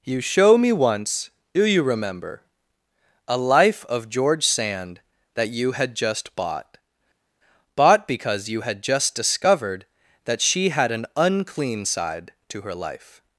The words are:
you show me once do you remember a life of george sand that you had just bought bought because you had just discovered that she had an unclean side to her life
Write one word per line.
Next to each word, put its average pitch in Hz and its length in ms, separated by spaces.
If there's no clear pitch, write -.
you 131 160
show 202 380
me 240 140
once 117 580
do 202 120
you 196 180
remember 98 580
a 123 100
life 143 480
of 113 240
george 139 360
sand 92 540
that 113 140
you 120 220
had 127 240
just - 400
bought 82 420
bought 190 320
because 107 400
you 110 140
had 107 180
just 135 340
discovered 113 720
that 117 160
she 185 300
had 135 200
an 113 140
unclean 156 680
side 85 480
to 101 140
her 95 120
life 82 480